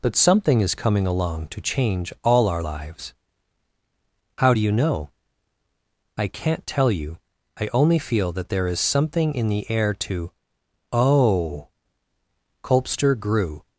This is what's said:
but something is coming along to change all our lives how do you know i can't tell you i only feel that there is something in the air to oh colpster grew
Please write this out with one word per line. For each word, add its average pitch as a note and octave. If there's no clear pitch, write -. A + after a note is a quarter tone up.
but A#2
something F3
is F#2+
coming G2+
along F2
to -
change F#2+
all A#2+
our E2+
lives D2+
how C3
do A#2+
you G#2+
know A2
i G#2+
can't -
tell C3
you D#2+
i G#2+
only D#3
feel G2
that F2+
there F#2
is F2+
something D#3
in A2+
the G#2
air A2
to F2
oh A2+
colpster C3
grew G2+